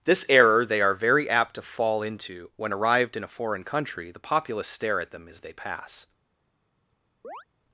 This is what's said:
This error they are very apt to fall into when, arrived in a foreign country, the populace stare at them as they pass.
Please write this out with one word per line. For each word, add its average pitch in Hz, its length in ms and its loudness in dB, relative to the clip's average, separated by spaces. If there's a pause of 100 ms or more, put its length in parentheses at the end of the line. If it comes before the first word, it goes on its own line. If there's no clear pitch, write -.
This - 240 2
error 120 380 8
they 107 160 0
are 98 140 4
very 123 340 2
apt 117 260 2
to 117 60 -10
fall 110 400 -2
into 101 540 -10
when, 107 180 -6
arrived 113 420 2
in 110 80 -6
a 92 40 -10
foreign 107 360 -6
country, 139 460 -6
the 87 100 -20
populace 123 480 -4
stare 107 320 -2
at 85 120 -8
them 82 160 -16
as 85 140 -20
they 82 120 -16
pass. - 540 -10 (1700)